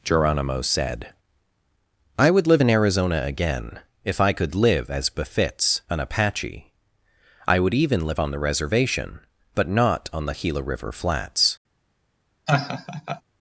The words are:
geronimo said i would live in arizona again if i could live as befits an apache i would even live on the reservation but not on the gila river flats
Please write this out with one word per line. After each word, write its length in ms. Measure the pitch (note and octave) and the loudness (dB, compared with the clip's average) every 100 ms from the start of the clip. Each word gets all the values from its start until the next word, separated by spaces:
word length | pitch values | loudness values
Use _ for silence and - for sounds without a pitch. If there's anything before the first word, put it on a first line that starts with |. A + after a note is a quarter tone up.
geronimo 580 | - E2 D#2 D2+ C2+ C2 | 2 2 4 0 -2 -2
said 520 | - - C2 A#1 - _ _ _ _ _ _ _ _ _ _ - | -2 -2 -4 -6 -12 _ _ _ _ _ _ _ _ _ _ 2
i 140 | C#3+ | 4
would 160 | G3 D#3+ | 4 6
live 160 | D#3+ | 6
in 100 | B2 | 6
arizona 540 | A2 G#2+ F#2+ F2+ E2 | 6 4 2 0 0
again 560 | C2 C#2+ E2+ C2 A1 - _ _ | -2 -2 -2 -2 -6 -14 _ _
if 160 | - - | -6 2
i 120 | G2 | 0
could 220 | - E2 | 2 -2
live 360 | F2 A#2 D#2+ B1 | 2 4 2 -2
as 180 | C#2 - | -4 -4
befits 720 | - D2 - D2 - - - _ | -6 -4 -2 -2 -2 -4 -4 _
an 80 | E2 | -6
apache 720 | C2+ - G#2 - A#1+ - - _ _ _ _ _ _ _ - | -4 -2 -2 -2 -10 -12 -20 _ _ _ _ _ _ _ 0
i 120 | F#2 | 2
would 140 | F#2 | 4
even 320 | B2 D#3 A2 D#2 | 2 2 0 0
live 140 | D#2 | -2
on 100 | D2+ | -2
the 80 | C#2+ | -2
reservation 840 | D2 D2 D2 A2+ C3 - G1+ - _ _ _ | -2 -2 -2 0 0 -4 -6 -12 _ _ _
but 140 | - D#2+ | -4 0
not 420 | G#2 A#2+ E2 - | 2 2 0 -6
on 140 | D#2+ D2 | -6 -6
the 80 | |
gila 280 | D2 E2+ C#2+ | -4 -4 -4
river 300 | C2+ F2 A1 | -4 -6 -8
flats 680 | - F2 D2 - - - - _ _ _ _ _ _ _ _ - C#3+ - - - - - - _ _ | -6 -4 -4 -6 -2 -2 -2 _ _ _ _ _ _ _ _ 0 0 0 -12 -12 -14 -10 -12 _ _